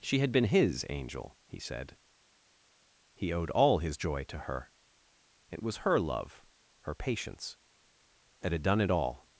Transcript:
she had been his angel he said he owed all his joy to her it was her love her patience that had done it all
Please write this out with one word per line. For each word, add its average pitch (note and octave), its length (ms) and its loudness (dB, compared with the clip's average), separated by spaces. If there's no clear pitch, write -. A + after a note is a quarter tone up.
she - 180 0
had C#3 120 2
been B2 140 6
his G2 440 4
angel C2+ 480 -6
he - 120 -12
said B1+ 380 -10
he E2+ 180 -2
owed E2+ 180 -2
all B2 280 4
his D#2 180 -2
joy D2 280 -4
to D#2 140 -10
her C2 320 -8
it - 120 -10
was A2 160 -4
her F3+ 220 2
love B1 460 -4
her D2+ 140 -6
patience - 600 -8
that F2 120 -2
had D#2+ 100 -2
done G2 160 4
it G2 120 4
all C#2 360 0